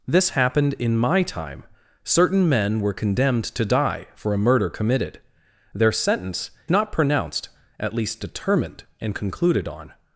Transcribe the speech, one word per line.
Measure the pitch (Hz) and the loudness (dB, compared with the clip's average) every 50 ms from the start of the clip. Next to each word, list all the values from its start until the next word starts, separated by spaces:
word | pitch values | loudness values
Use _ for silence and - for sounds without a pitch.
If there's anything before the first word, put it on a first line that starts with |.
| _ | _
This | - 139 180 185 - | 2 2 2 2 2
happened | - 143 127 127 - 147 143 143 - | 0 0 0 2 2 2 0 0 0
in | - 120 117 117 | 0 0 0 2
my | 113 117 127 165 190 180 | 2 2 2 2 0 0
time: | - - - 78 71 69 - - - - _ _ _ _ _ _ | -2 -4 -8 -8 -8 -10 -14 -16 -20 -20 _ _ _ _ _ _
certain | - - 160 180 - 190 196 185 165 | 0 2 2 2 4 4 2 4 4
men | 135 113 101 101 107 110 | 2 2 2 0 0 0
were | 101 104 98 | 0 -2 -2
condemned | - 117 104 98 110 131 139 123 117 110 | 0 -2 0 0 2 0 0 0 0 -2
to | - - - 113 | -4 -4 -4 0
die | 101 123 135 147 113 85 82 - - - | 2 2 0 0 -2 -4 -6 -12 -16 -20
for | - - 107 104 | -6 -4 -2 0
a | |
murder | 101 104 120 131 123 101 85 | 2 4 4 4 4 2 -2
committed; | - - 107 110 127 131 95 78 - - _ _ _ _ _ _ _ _ _ _ - | -2 -2 0 0 0 0 -2 -4 -8 -16 _ _ _ _ _ _ _ _ _ _ 0
their | 101 113 110 | 2 2 2
sentence, | 107 - - - 214 - 92 95 87 - - - - _ _ - | 4 2 0 0 0 -2 -4 -8 -8 -8 -10 -12 -16 _ _ 0
not | 170 202 214 - | 0 0 2 0
pronounced, | - - 151 139 147 131 87 76 - - - - _ _ _ _ _ - | 0 0 2 2 2 0 -2 -4 -8 -10 -10 -10 _ _ _ _ _ -6
at | 104 101 107 | -6 -4 -2
least | 117 110 101 - - | -2 -4 -4 -6 -8
determined | - 90 - - - - 202 170 101 78 - - - _ _ _ | -10 -10 -10 -6 -2 0 0 2 0 -2 -8 -18 -20 _ _ _
and | 117 107 98 | -6 -6 -4
concluded | - 104 98 - - 170 180 151 104 78 | -4 -4 -6 -2 0 0 2 2 0 -2
on. | 82 73 80 80 71 - _ _ _ _ | -4 -10 -10 -14 -18 -20 _ _ _ _